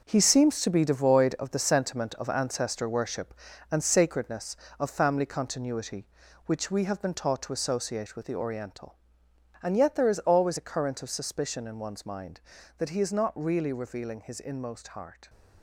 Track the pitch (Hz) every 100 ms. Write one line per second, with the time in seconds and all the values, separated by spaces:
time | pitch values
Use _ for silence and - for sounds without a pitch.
0 | - 214 - 277 294 - 214 170 151 135
1 | 135 131 131 - 135 135 - 143 131 123
2 | 113 - 117 - 127 - 120 - 117 120
3 | 113 - 92 - - - - 156 - 190
4 | 165 - 117 113 - - - - 143 -
5 | 147 139 139 - 127 131 123 117 104 101
6 | - _ - - - 160 - 196 190 202
7 | 160 - 147 131 - 139 - 123 - 113
8 | 107 - 113 104 117 110 104 - - _
9 | _ _ _ _ _ - 175 196 294 -
10 | 240 196 - 175 180 160 - 170 143 131
11 | 131 - - - 143 - 113 110 107 101
12 | 107 98 90 85 - - - _ 156 185
13 | 196 208 220 - 156 170 151 123 123 123
14 | 117 110 - 117 - 135 123 113 - 107
15 | 85 - - - - -